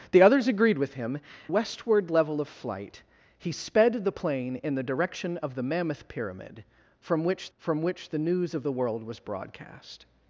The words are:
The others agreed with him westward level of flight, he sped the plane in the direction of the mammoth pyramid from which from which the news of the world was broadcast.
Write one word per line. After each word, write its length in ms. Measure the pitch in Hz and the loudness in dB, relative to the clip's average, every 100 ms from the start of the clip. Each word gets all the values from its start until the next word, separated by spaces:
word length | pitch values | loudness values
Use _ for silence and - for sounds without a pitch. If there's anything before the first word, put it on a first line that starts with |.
| - | 6
The 120 | 180 | 8
others 260 | 190 277 254 | 10 8 2
agreed 300 | 202 226 156 | 4 2 4
with 180 | 135 | -2
him 240 | 131 117 143 - - - | -4 -6 -6 -10 -20 -2
westward 640 | 185 226 - 233 208 170 | -2 -2 -8 2 2 4
level 300 | 160 151 151 | 2 2 -2
of 80 | 147 | -6
flight, 540 | - 127 98 101 - _ _ _ _ | -8 -8 -8 -10 -16 _ _ _ _
he 140 | 175 | -8
sped 520 | - - 214 233 233 | -8 0 4 4 4
the 80 | 190 | -4
plane 440 | - 175 135 127 127 | -2 -4 -2 -4 -6
in 180 | 156 135 | -4 -2
the 80 | |
direction 540 | 131 135 180 - 180 175 | -2 -2 -2 -4 -6 -4
of 180 | 147 127 | -6 -4
the 60 | |
mammoth 460 | 127 170 170 143 - | -4 -2 -2 -6 -10
pyramid 560 | 135 107 95 104 - - _ _ _ | -8 -8 -8 -14 -18 -20 _ _ _
from 240 | - 160 | -4 0
which 280 | 165 190 - _ | 0 -4 -8 _
from 240 | - 151 | -4 -2
which 300 | 165 175 - | -2 -4 -6
the 80 | 156 | -2
news 360 | 160 180 175 | 0 0 -2
of 120 | 160 | -2
the 80 | 135 | -4
world 320 | 127 123 113 | -2 -2 -2
was 160 | 113 117 | -8 -12
broadcast. 840 | - 95 - - - - - - - _ | -8 -8 -8 -14 -18 -18 -20 -20 -20 _